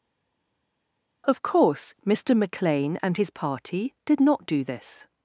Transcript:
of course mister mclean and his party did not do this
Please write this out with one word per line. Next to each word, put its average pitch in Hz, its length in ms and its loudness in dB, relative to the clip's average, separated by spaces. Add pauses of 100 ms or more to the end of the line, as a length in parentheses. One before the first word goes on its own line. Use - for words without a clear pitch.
(1300)
of 262 140 0
course - 540 0 (100)
mister 214 300 2
mclean 170 640 -2
and 180 160 -2
his 202 160 -2
party 175 640 -6 (120)
did 294 140 2
not 277 280 2
do 139 180 -2
this - 420 -12 (180)